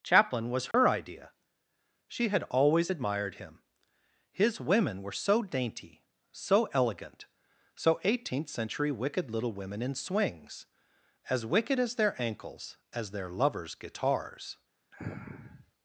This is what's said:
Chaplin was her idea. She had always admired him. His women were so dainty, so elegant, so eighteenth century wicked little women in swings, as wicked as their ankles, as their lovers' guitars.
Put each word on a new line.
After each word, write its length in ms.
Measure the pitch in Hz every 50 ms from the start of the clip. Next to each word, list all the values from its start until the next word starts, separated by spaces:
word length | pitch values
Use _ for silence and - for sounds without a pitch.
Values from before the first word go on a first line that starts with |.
| -
Chaplin 460 | - 175 196 214 - - 113 113 120
was 180 | 120 127 -
her 200 | - - 247 254
idea. 440 | 185 110 98 80 87 85 71 69 73 _ _ _ _ _ _ _ _ _ _ _ _ _ _ _
She 220 | _ - - 240 208
had 140 | 196 170 -
always 480 | - - 127 143 147 156 165 170 170
admired 460 | 185 151 123 104 101 101 104 98 87
him. 260 | - 98 80 78 - _ _ _ _ _ _ _ _ _ _ _ _ _ _
His 300 | _ - 196 233 - -
women 420 | 127 123 180 233 196 117 95 95 98
were 80 | 101
so 320 | - - - - 202 233 220
dainty, 640 | 175 - 131 127 117 - - - 82 82 _ _ _ _ _ _ _
so 380 | - - - - 190 214 233 - -
elegant, 520 | 139 127 117 101 - 95 76 - - - _ _ _ _ _ _ _ _ _ _
so 240 | - - 165 160 - -
eighteenth 460 | 196 240 240 - - 127 139 160 -
century 420 | - - 113 104 - - 143 151
wicked 380 | 139 101 117 143 - 190 156 131
little 240 | 110 113 117 120 101
women 300 | 98 95 95 101 107 120
in 120 | 131 135
swings, 720 | - - - 185 208 214 131 87 82 76 - - - - _ _ _ _ _ _ _ _ _ _ _ _ -
as 160 | 131 123 113
wicked 340 | 113 147 214 226 - 269 254
as 180 | 247 226 -
their 220 | - 214 208 - -
ankles, 560 | 123 117 107 - - 78 67 - - - - _ _ _ -
as 180 | 120 113 98
their 180 | 101 101 92 90
lovers' 460 | 90 98 127 147 123 95 85 82 -
guitars. 840 | _ 90 85 - - - 135 139 - - - - - - - - _ _ _ _ _ _ _ - - - - - - - - - - - - - - - _ _ _